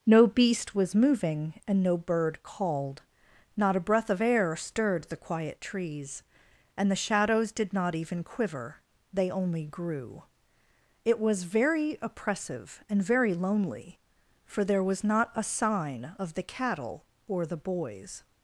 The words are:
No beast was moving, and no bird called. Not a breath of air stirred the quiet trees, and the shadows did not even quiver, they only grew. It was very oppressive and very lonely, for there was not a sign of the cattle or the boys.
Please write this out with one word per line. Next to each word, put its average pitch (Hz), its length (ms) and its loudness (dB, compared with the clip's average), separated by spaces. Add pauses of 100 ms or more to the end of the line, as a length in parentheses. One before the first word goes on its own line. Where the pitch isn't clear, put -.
No 220 200 10
beast 233 480 2
was 196 220 0
moving, 175 580 2 (140)
and 196 160 2
no 180 120 4
bird 165 460 -2
called. 139 600 -4 (520)
Not 196 200 2
a 185 60 0
breath 214 280 0
of 190 100 0
air 220 360 2
stirred 190 500 -2
the 226 120 -10
quiet 160 440 -8
trees, 151 640 -8 (520)
and 202 140 0
the 196 60 2
shadows 214 560 2
did 208 200 -2
not 180 220 0
even 165 300 -6
quiver, 151 540 -6 (360)
they 190 160 0
only 175 360 -2
grew. 147 580 -8 (840)
It 226 140 4
was 214 240 2
very 302 580 2
oppressive - 880 -8
and 202 140 2
very 226 320 2
lonely, 185 640 -2 (480)
for 208 180 -2
there 196 180 2
was 190 200 0
not 214 320 2
a 220 80 -2
sign 156 760 -4
of 175 160 -8
the 185 100 -4
cattle 156 600 -6 (240)
or 180 180 -2
the 160 120 -6
boys. 151 680 -6 (200)